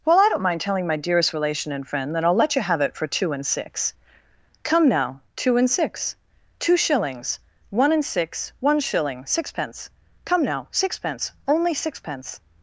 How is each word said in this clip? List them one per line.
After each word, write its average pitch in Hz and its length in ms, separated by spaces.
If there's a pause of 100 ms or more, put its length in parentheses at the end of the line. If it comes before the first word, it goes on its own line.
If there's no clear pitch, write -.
'Well, 339 160
I 403 100
don't 330 120
mind 175 200
telling 190 260
my 156 100
dearest 170 340
relation 151 400
and 139 160
friend, 143 280
that 165 100
I'll 175 80
let 269 220
you 269 80
have 170 180
it 139 140
for - 100
two 156 280
and 139 120
six. - 480 (680)
Come 330 260
now, 135 320 (140)
two 247 220
and 247 120
six, - 460 (460)
two 349 160
shillings, 147 640 (300)
one 254 200
and 311 140
six, - 560
one 294 180
shilling, 143 480
sixpence. - 640 (340)
Come 349 200
now, 143 260
sixpence! - 640 (160)
Only 330 260
sixpence!' - 640 (240)